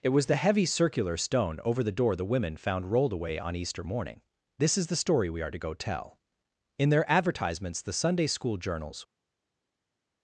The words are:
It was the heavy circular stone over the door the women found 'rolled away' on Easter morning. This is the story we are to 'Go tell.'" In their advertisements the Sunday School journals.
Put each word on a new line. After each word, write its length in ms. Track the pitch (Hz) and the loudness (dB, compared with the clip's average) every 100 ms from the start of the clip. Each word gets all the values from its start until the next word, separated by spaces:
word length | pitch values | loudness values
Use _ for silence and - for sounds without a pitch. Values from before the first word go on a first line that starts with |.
It 60 | 131 | 4
was 160 | 139 | 2
the 100 | 135 | 2
heavy 300 | 139 170 214 | 2 4 4
circular 500 | 170 - 165 - 92 | 2 2 2 2 0
stone 440 | 85 - 127 92 80 | -2 0 2 2 0
over 200 | 117 120 | -2 0
the 80 | 107 | 0
door 240 | 98 120 | 2 2
the 100 | 90 | 2
women 320 | 95 127 87 78 | 0 0 0 -2
found 340 | - 92 92 | -2 -2 2
'rolled 220 | 117 139 | 2 2
away' 240 | 90 82 80 | -2 -4 -4
on 180 | 85 | -4
Easter 280 | 87 87 - | -4 -4 -6
morning. 380 | 82 117 120 57 _ _ _ - | -6 -4 -6 -10 _ _ _ -2
This 180 | 160 | 0
is 120 | 202 165 | 0 -2
the 80 | |
story 340 | 170 - 151 90 | -2 2 2 2
we 140 | 82 | -2
are 80 | 78 | -4
to 80 | 85 | -4
'Go 160 | 82 | -6
tell.'" 420 | 80 - 80 - _ _ _ _ _ _ - | -6 -4 -6 -6 _ _ _ _ _ _ 0
In 100 | 143 | 4
their 180 | 151 160 | 4 4
advertisements 760 | 165 175 - 87 85 92 82 | 2 2 0 -2 -2 -6 -6
the 100 | - | -6
Sunday 320 | - 160 180 | -2 0 0
School 320 | 151 - 123 101 | 0 -2 -2 -2
journals. 420 | 98 82 76 - - _ _ _ _ _ _ _ _ _ _ _ | -2 -4 -6 -10 -18 _ _ _ _ _ _ _ _ _ _ _